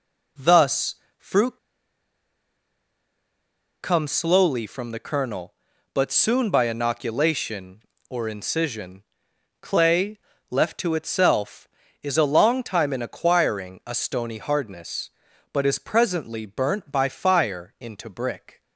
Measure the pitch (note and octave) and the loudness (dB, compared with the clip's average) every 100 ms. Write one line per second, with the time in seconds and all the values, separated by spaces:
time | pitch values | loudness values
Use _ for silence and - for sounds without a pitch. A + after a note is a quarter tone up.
0 | _ _ _ - C3+ F3 C#3 - - - | _ _ _ -2 6 6 6 0 -6 -10
1 | _ _ - G3 B3 _ _ _ _ _ | _ _ 0 2 2 _ _ _ _ _
2 | _ _ _ _ _ _ _ _ _ _ | _ _ _ _ _ _ _ _ _ _
3 | _ _ _ _ _ _ _ _ - F3 | _ _ _ _ _ _ _ _ -2 0
4 | D3+ - E3 F#3 F3+ B2+ G#2+ - A#2+ A2+ | 0 -4 2 4 4 0 -6 -8 -8 -8
5 | - D3 C3 G2+ F2 _ _ _ _ C#3 | -4 -4 -2 -6 -8 _ _ _ _ -2
6 | C3+ - - B3 A3+ D3 A#2+ A#2 A#2+ A#2 | 0 0 0 0 2 2 0 0 -2 -2
7 | A#2 A2+ D#3+ D3+ - G#2 F#2 G2 _ _ | -4 0 0 0 -6 -8 -10 -20 _ _
8 | _ B2 A2+ G#2+ - D#3+ D#3+ A2 F#2 F#2+ | _ -6 -4 -6 -4 -2 -2 -4 -10 -14
9 | _ _ _ _ _ _ - F#3 E3 E3+ | _ _ _ _ _ _ -2 2 4 2
10 | G3+ G#3+ _ _ _ B2+ E3 - F3 D#3+ | -2 -8 _ _ _ 0 0 0 -2 -2
11 | - - F3+ A#2 G#2 - _ _ _ _ | -4 2 2 2 -2 -14 _ _ _ _
12 | C#3+ C#3 D3 D#3 G#3+ B3+ A#3+ F#3 D3 C3 | -2 0 4 6 4 2 -2 0 0 -2
13 | A#2+ - E3+ F3 D3 G2+ F#2 F#2 - B2 | -6 -2 2 2 2 -2 -6 -12 -8 -6
14 | - C3 A#2 A2 - D3 A2 F2 E2 - | -4 -4 -4 -6 -2 -2 -2 -10 -10 -12
15 | - _ _ _ _ C#3+ C#3 - - A3 | -12 _ _ _ _ 0 0 -2 0 2
16 | A#3 F3+ A2+ A2+ G#2+ - C3+ G3+ C#3+ C#3 | 2 -2 -4 -8 -8 -2 -2 -2 -4 -2
17 | C3+ - F#3 F#3 A#2 F#2 F2+ _ A#2+ G#2 | -2 0 2 2 2 -4 -10 _ -12 -10
18 | A2 F#2+ B2 F#2 - - _ | -12 -6 -6 -6 -14 -20 _